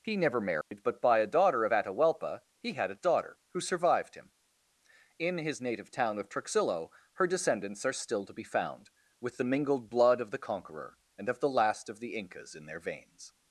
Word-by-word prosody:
He 220 -2 -2
never 145 -9 +3
married, 105 0 -3
but 120 - -1
by 115 -2 +7
a 110 - +3
daughter - - +5
of - - +2
Atahualpa 160 +1 +2 0.2
he 235 -1 -4
had - - -1
a - - -12
daughter, 485 -1 +2
who 180 - -5
survived 180 -1 +2
him. - - -18 0.9
In 175 +1 -1
his 155 -5 -4
native 115 -5 -5
town 105 -2 -1
of 100 - -7
Truxillo 80 - -1 0.2
her 190 - +3
descendants 170 - 0
are 130 - +1
still 100 - -3
to - - -16
be - - -10
found, - - -3 0.3
with 125 0 -7
the 130 -1 -1
mingled 135 -4 +1
blood 120 +1 +6
of 120 - -5
the - - -6
conqueror - - -8 0.2
and 100 - -11
of 125 0 -1
the 145 - +2
last 110 -6 +2
of 110 -2 -11
the 120 0 -8
Incas 100 -5 -9
in 75 - -16
their 80 - -9
veins. - - -11
125 Hz, 205 wpm, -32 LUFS, 110-160 Hz, 0.9 s, by